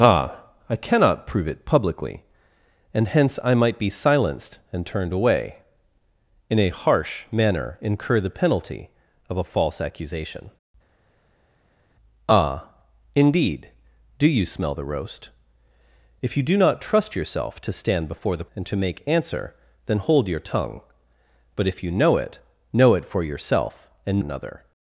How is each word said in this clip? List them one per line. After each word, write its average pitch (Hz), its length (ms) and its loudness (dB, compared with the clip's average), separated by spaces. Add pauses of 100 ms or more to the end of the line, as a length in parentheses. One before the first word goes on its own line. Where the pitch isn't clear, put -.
Ah, 85 420 4 (220)
I 113 100 -2
cannot 147 500 2
prove 87 200 -2
it - 160 -8
publicly, 85 600 -2 (680)
and 113 160 0
hence 143 360 2
I 123 100 2
might 117 240 2
be 101 140 -2
silenced 117 680 0 (160)
and 90 100 -4
turned 90 300 -4
away 90 460 0 (920)
in 113 80 2
a 95 200 2
harsh - 540 -2
manner 98 500 0
incur 107 380 0
the 92 160 -4
penalty 98 540 -2 (400)
of 90 80 -4
a 90 140 -6
false 80 280 0
accusation. 80 720 -8 (1800)
"Ah, 78 400 2 (460)
indeed, 143 560 2 (480)
do 147 80 4
you 117 180 2
smell 73 300 -4
the 73 100 -8
roast?" 71 460 -10 (920)
If 135 160 -4
you 139 60 -2
do 170 120 0
not 180 260 2
trust - 340 0
yourself 71 460 -6
to - 180 -6
stand 85 280 0
before 87 280 -4
the 82 200 -10
and 95 100 -6
to 104 100 -6
make 95 320 -4
answer, 143 460 -2 (320)
then 107 140 0
hold 135 280 2
your 80 180 -4
tongue. 64 360 -4 (720)
But 98 120 0
if - 160 -4
you 87 80 -4
know 120 260 2
it, - 220 -6 (340)
know 117 220 6
it 87 100 -4
for 92 160 -4
yourself 71 680 -4 (160)
and 101 120 0
another. 71 480 -8 (160)